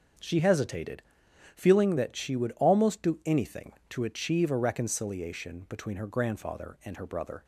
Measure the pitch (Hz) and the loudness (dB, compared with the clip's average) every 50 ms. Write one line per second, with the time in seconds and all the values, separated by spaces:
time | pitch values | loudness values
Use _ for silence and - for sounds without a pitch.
0 | _ _ _ - - - 175 165 156 196 190 147 117 - - 85 76 80 67 - | _ _ _ -18 -6 0 0 4 4 4 4 4 2 -2 -4 -8 -6 -8 -10 -12
1 | _ _ _ _ _ _ _ _ - - _ - - 180 190 208 202 196 180 139 | _ _ _ _ _ _ _ _ -20 -20 _ 2 6 6 6 8 6 2 2 0
2 | 117 - - - - - 131 123 120 117 - - 139 156 190 208 220 220 - - | -2 -2 -4 -10 -6 -4 -2 -2 -2 -4 0 4 4 6 6 6 4 2 2 0
3 | - 170 160 - _ 160 156 139 98 - - - - - - _ _ _ - 131 | -2 -2 -2 0 _ 2 2 2 2 -2 -8 -14 -14 -14 -20 _ _ _ -6 -4
4 | 120 110 - - - - 160 170 175 156 139 120 120 117 113 - 120 110 - - | -4 -4 -4 -6 -2 0 2 2 2 2 2 2 0 0 0 0 -2 -2 -2 -4
5 | 110 104 98 92 85 85 82 - - 87 87 87 95 _ - - - 113 101 90 | -4 -4 -4 -6 -6 -6 -8 -10 -10 -12 -12 -14 -12 _ -14 -10 -8 -8 -6 -6
6 | 107 101 - 127 120 117 110 - - 82 78 80 82 82 - _ - 107 87 - | -8 -4 -2 -2 0 0 -2 -4 -6 -8 -8 -8 -10 -14 -14 _ -12 -12 -10 -10
7 | 95 80 - 85 76 - - - _ | -10 -6 -6 -6 -6 -6 -10 -14 _